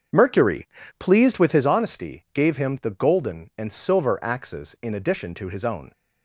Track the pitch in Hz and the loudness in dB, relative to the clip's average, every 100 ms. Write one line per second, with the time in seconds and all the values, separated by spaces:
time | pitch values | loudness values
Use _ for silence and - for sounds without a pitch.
0 | _ 170 254 - 113 76 - - - _ | _ 4 4 4 2 0 -10 -20 -20 _
1 | - 208 254 - 165 156 127 190 233 - | 2 6 4 4 2 4 2 0 -2 -8
2 | 82 64 _ - 156 135 135 135 117 98 | -12 -12 _ 0 0 0 -4 -4 -6 0
3 | 131 185 117 82 82 - 110 - - 190 | 2 2 -2 -8 -14 -10 -8 -6 0 2
4 | 131 101 113 127 - 78 73 - 117 104 | 2 -2 -4 -6 -8 -12 -14 -12 -8 -4
5 | 98 190 90 85 95 98 117 92 64 _ | -4 -4 -6 -10 -10 -6 -6 -6 -12 _
6 | _ _ | _ _